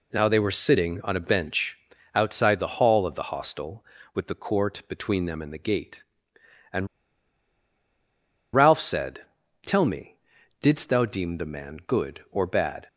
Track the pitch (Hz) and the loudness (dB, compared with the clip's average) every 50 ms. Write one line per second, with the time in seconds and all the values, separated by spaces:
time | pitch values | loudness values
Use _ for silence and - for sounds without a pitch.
0 | _ _ - 104 107 110 110 107 104 101 - - - - 143 95 85 85 85 98 | _ _ 0 2 2 4 4 2 2 2 0 0 4 4 4 4 4 0 -4 -6
1 | - 101 95 92 87 - 107 95 78 76 - - - - - _ _ _ - _ | -4 -4 -4 -4 0 0 0 0 0 -2 -4 -4 -6 -6 -8 _ _ _ -20 _
2 | _ _ - 104 110 107 - - 120 107 104 92 - - - - 127 117 110 107 | _ _ 0 0 0 0 0 2 2 2 2 2 -2 -6 0 2 4 4 4 4
3 | 95 85 67 - - - 73 71 - - - - 73 78 92 117 _ - - - | 2 -2 -4 -6 -8 -6 -8 -8 -8 -8 -8 -8 -10 -10 -10 -16 _ -20 -20 -20
4 | - _ _ 101 - - - _ - - 107 101 101 104 - - - _ 95 _ | -20 _ _ -8 -6 -6 -10 _ -6 -2 -2 0 0 -2 -4 -8 -14 _ -12 _
5 | - - 104 92 87 85 80 80 78 73 78 76 _ 107 104 85 78 _ - - | -4 -2 -2 0 0 -2 -4 -6 -8 -10 -12 -8 _ -2 -2 -2 -4 _ -20 -20
6 | - _ _ _ _ _ _ _ _ _ - _ _ _ - 95 98 98 _ _ | -20 _ _ _ _ _ _ _ _ _ -20 _ _ _ -6 -6 -6 -6 _ _
7 | _ _ _ _ _ _ _ _ _ _ _ _ _ _ _ _ _ _ _ _ | _ _ _ _ _ _ _ _ _ _ _ _ _ _ _ _ _ _ _ _
8 | _ _ _ _ _ _ _ _ _ _ - 131 139 156 156 - - - 98 80 | _ _ _ _ _ _ _ _ _ _ 4 6 8 8 8 6 2 -2 0 -2
9 | 69 67 65 - - _ _ _ _ _ _ _ _ - - 196 175 113 82 67 | -4 -6 -10 -14 -20 _ _ _ _ _ _ _ _ 0 2 2 2 2 0 -4
10 | - - _ _ _ _ _ _ _ _ _ _ - 143 151 - - - 127 123 | -8 -16 _ _ _ _ _ _ _ _ _ _ 2 2 2 2 0 0 2 2
11 | 120 107 - 98 90 85 87 80 82 76 73 73 71 71 78 78 - - 127 104 | 2 0 -2 -4 -4 -4 -4 -6 -6 -8 -8 -10 -10 -12 -14 -16 -6 -2 -2 -2
12 | 73 69 71 - - _ - 98 92 90 - 98 82 76 69 - - _ _ | -2 -4 -10 -16 -20 _ -4 -4 -2 0 0 0 0 0 -6 -10 -16 _ _